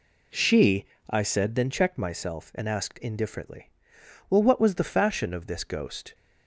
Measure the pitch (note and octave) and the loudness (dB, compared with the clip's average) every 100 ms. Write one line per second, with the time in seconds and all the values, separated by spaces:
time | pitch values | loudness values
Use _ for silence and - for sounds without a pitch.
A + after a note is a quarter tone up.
0 | _ _ _ - - A3+ A#2+ G2 - _ | _ _ _ -4 4 6 6 4 -4 _
1 | - G#2+ G#2 G#2 G#2 A#2 B2+ - F#3 - | -4 -2 0 0 0 0 -2 0 0 0
2 | F#2 E2+ F2+ D#2+ - - G#2+ G#2 - - | -6 -4 -8 -8 -12 -8 -4 -4 -6 -10
3 | B2 G#2+ G#2+ - - - - _ _ - | -8 -4 -4 -6 -12 -16 -20 _ _ -20
4 | - - _ G3+ G#3+ B3 A3 F#3 - F#3 | -20 -20 _ 4 4 4 2 2 0 0
5 | G#3 - F#2 F2 E2 E2+ - E2 C#2 - | 0 -2 -4 -6 -6 -8 -6 -6 -6 -10
6 | - _ _ _ | -16 _ _ _